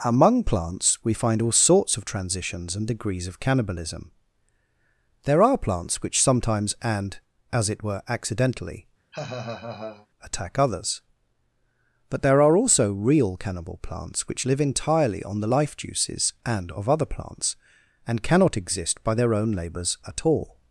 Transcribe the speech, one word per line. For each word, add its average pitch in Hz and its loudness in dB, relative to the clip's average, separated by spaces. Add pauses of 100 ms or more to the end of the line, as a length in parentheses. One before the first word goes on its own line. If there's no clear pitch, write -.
Among 160 6
plants 87 0
we 113 2
find 113 0
all 117 0
sorts - 6
of 113 -10
transitions 90 -6
and 107 -2
degrees 98 -4
of 92 -12
cannibalism. 90 -2 (1120)
There 151 4
are 254 4
plants 90 -4
which - 0
sometimes, 110 2
and, 101 -4 (340)
as 110 0
it 107 -6
were, 101 -6
accidentally, 113 -4 (1300)
attack - -6
others. 120 -2 (1040)
But 113 -6
there 139 6
are 156 6
also 139 4
real 104 2
cannibal 87 -8
plants - -8
which - -6
live 135 0
entirely 147 0
on 104 -6
the 110 0
life 147 0
juices - -4 (140)
and 98 -4
of 101 -6
other 147 2
plants, - -6 (500)
and 117 -2
cannot 180 4
exist 90 -6
by 113 0
their 117 2
own 110 0
labours 85 -4 (100)
at - -8
all. - 0 (100)